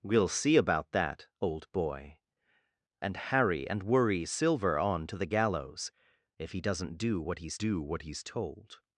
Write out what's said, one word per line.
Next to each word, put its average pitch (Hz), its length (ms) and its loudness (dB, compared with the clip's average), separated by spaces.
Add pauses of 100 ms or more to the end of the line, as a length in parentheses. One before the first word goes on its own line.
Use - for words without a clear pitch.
"We'll 104 240 4
see 147 280 2
about 87 360 4
that, 85 360 -2 (120)
old 80 320 -4
boy. 73 480 -4 (800)
And 95 160 -4
harry 95 540 0
and 98 140 -4
worry 104 420 4
Silver 104 520 2
on 82 300 2
to 101 100 -8
the 90 80 0
gallows 85 680 -2 (460)
if 82 140 -10
he 90 100 -4
doesn't 85 360 -4
do 107 240 -2
what 80 180 -4
he's 80 200 -10
do 104 260 -2
what 78 200 -4
he's 78 220 -10
told." 107 580 -8 (160)